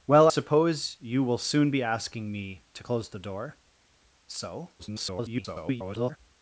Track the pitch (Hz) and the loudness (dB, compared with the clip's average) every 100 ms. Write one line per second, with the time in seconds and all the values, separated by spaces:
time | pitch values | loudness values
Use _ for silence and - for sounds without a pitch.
0 | - 147 156 151 - 151 165 151 - - | 8 8 8 6 2 4 4 0 -6 -12
1 | 117 127 127 120 - 147 147 139 117 113 | -4 0 2 0 0 2 2 2 -2 -2
2 | - 117 107 104 98 92 _ - - 120 | -4 -8 -8 -8 -8 -12 _ -18 -4 -4
3 | 104 104 95 95 131 - _ _ _ _ | -4 -12 -10 -8 -10 -14 _ _ _ _
4 | _ _ _ - 98 92 87 _ - 107 | _ _ _ -12 -10 -10 -14 _ -12 -8
5 | - 90 113 117 - 82 82 127 95 104 | -6 -6 -4 -6 -6 -8 -6 -6 -6 -4
6 | 120 - _ _ | -4 -6 _ _